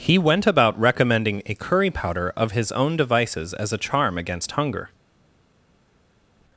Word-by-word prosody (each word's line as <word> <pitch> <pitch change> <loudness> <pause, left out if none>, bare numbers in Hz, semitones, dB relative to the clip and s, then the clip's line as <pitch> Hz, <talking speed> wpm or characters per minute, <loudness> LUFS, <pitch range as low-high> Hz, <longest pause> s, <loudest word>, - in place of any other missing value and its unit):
He 165 +4 +5
went 185 +4 +2
about 115 - +4
recommending 115 -4 +2
a 110 - -5
curry 185 - 0
powder 90 - -4
of 110 -2 -2
his 115 -2 -2
own 140 +7 -1
devices 115 - 0
as 105 0 -5
a 110 - -2
charm 125 -3 -1
against 85 0 -6
hunger. 145 -2 -4
115 Hz, 145 wpm, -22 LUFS, 100-145 Hz, -, He